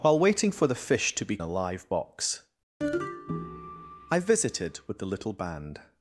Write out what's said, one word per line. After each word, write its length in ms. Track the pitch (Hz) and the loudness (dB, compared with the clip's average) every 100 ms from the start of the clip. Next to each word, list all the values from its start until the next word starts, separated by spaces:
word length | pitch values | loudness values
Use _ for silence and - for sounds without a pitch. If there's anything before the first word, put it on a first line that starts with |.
While 160 | 156 156 | 6 6
waiting 340 | 190 208 208 | 6 6 2
for 140 | - | 2
the 80 | 139 | 2
fish 400 | 123 - 139 - | 2 2 2 2
to 120 | - | -2
be 120 | 104 104 | -4 -4
a 60 | 82 | -2
live 420 | 92 90 92 - | -2 -2 -4 -2
box, 540 | 90 - - - - _ _ _ _ - 349 - - - - - - - - - - - | -2 -2 -6 -4 -4 _ _ _ _ -2 -2 -4 -8 -6 -6 -6 -12 -14 -16 -18 -20 -2
I 80 | 175 | 0
visited 600 | 180 220 - - 85 - - | 4 4 2 -2 -6 -6 -10
with 100 | 104 | -8
the 80 | 95 | -4
little 280 | 95 110 | -4 -4
band. 480 | 98 90 78 76 73 - _ | -4 -6 -6 -10 -14 -18 _